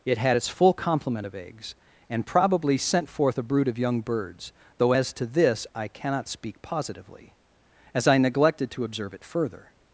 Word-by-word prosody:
It 125 -1 +1
had 125 +1 +3
its 120 - 0
full 185 +1 +5
complement 135 -12 -2
of 100 - -13
eggs, 100 +4 -12 0.3
and 115 -1 -3
probably 180 -7 +3
sent 175 +6 +1
forth 135 -4 0
a 130 - -2
brood 140 +2 +1
of 120 -1 -2
young 120 -2 0
birds, 110 -7 -6 0.3
though 125 +1 +4
as 130 0 +2
to 125 - -5
this 120 -4 +2
I 110 -2 -6
cannot 135 -5 -5
speak 110 -3 -10
positively, - - -9 0.6
as - - 0
I 135 -1 +7
neglected 140 +2 +3
to 125 - -5
observe 105 -3 -7
it - - -18
further. 160 -7 -5
125 Hz, 185 wpm, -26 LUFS, 115-140 Hz, 0.6 s, I